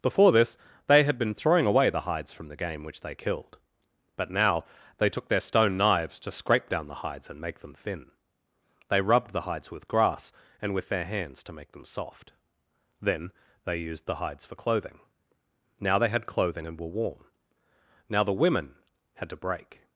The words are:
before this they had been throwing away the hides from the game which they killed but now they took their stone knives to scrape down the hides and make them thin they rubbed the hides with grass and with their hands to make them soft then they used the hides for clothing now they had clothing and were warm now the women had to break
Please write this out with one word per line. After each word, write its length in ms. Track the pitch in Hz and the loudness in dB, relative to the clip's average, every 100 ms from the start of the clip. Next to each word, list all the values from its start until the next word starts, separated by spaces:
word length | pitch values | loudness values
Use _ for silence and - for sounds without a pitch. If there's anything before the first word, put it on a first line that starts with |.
before 300 | - - 202 | 0 6 8
this 260 | 113 117 - - _ - | 8 4 0 -20 _ 4
they 160 | 147 | 6
had 140 | 143 123 | 6 0
been 160 | 110 | -2
throwing 320 | 107 156 175 | 0 2 4
away 240 | 113 113 123 | 4 4 4
the 120 | 82 | 0
hides 300 | 87 80 76 | -2 -4 -6
from 160 | - 78 | -14 -14
the 80 | |
game 280 | 73 85 76 | -8 -6 -6
which 180 | 78 - | -10 -10
they 140 | 78 | -12
killed 440 | 71 104 90 - - _ _ _ _ _ | -6 -4 -4 -6 -20 _ _ _ _ _
but 160 | - 90 | -6 -4
now 340 | 95 107 82 - - - _ | 2 2 2 -4 -20 -20 _
they 120 | 104 | 0
took 180 | - - | 0 0
their 140 | 98 | -2
stone 360 | - 113 107 95 | 2 2 4 4
knives 440 | 104 90 80 - | 4 4 0 -8
to 120 | - | -12
scrape 380 | - - 123 - | -10 0 0 0
down 180 | 85 73 | -6 -6
the 140 | 71 | -8
hides 280 | 80 71 - | -8 -10 -14
and 100 | 76 | -10
make 200 | 85 - | -10 -10
them 140 | 76 | -18
thin 340 | - 107 90 64 _ _ _ _ _ _ _ _ | -12 -10 -10 -12 _ _ _ _ _ _ _ _
they 140 | 98 | 0
rubbed 300 | 98 120 - | 4 2 2
the 100 | 90 | -6
hides 280 | 92 80 - | -4 -8 -8
with 180 | 80 - | -16 -2
grass 440 | 110 104 78 - _ _ _ | 2 2 0 -14 _ _ _
and 120 | 101 | -4
with 140 | 98 - | -4 -4
their 160 | 95 | -6
hands 400 | 87 104 78 67 | -4 -6 -8 -12
to 80 | - | -16
make 200 | 78 73 | -16 -18
them 120 | - | -18
soft 480 | - - 87 - - _ _ _ _ _ _ _ | -12 -10 -10 -12 -20 _ _ _ _ _ _ _
then 300 | 101 82 90 _ _ _ - | -2 -2 -6 _ _ _ -6
they 120 | 85 | -6
used 280 | 82 82 - | -6 -8 -6
the 100 | 80 | -6
hides 300 | 82 73 - | -6 -8 -18
for 100 | - | -8
clothing 440 | - 113 - - _ _ _ _ _ _ _ _ | -2 -2 -2 -18 _ _ _ _ _ _ _ _
now 180 | 98 98 | 0 2
they 120 | 113 | 2
had 160 | 113 - | 0 -2
clothing 420 | - 90 85 | 0 0 -2
and 140 | 80 82 | -10 -10
were 80 | 82 | -8
warm 380 | 95 110 - _ _ _ _ _ _ _ _ _ | -4 -4 -6 _ _ _ _ _ _ _ _ _
now 160 | 104 | 0
the 100 | 104 | 0
women 420 | 98 170 113 69 - _ _ _ | 2 2 2 -4 -18 _ _ _
had 140 | - 87 | -14 -12
to 40 | |
break 460 | 85 92 85 - - _ | -8 -6 -6 -10 -20 _